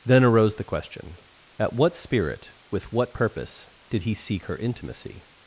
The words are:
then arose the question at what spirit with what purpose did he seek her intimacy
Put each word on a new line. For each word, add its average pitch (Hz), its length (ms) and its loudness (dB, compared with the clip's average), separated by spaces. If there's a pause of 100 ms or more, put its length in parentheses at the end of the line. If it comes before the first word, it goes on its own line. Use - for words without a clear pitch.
then 127 200 6
arose 113 320 6
the - 80 -8
question - 540 -10 (420)
at 107 140 0
what 151 220 2
spirit - 580 -4 (180)
with - 200 -6
what 120 240 -2
purpose - 560 -4 (200)
did 101 140 -2
he 104 120 -2
seek 98 300 -4
her 78 120 -6
intimacy - 680 -8 (220)